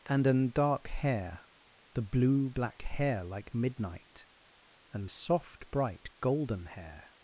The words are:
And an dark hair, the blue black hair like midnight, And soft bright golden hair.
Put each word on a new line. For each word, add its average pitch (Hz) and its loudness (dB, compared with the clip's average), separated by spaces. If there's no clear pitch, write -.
And 139 4
an 131 6
dark 143 2
hair, 98 -2
the 123 -2
blue 131 4
black 123 -6
hair 131 0
like 95 -8
midnight, 117 -4
And 101 -6
soft - -2
bright 127 -2
golden 127 0
hair. 80 -16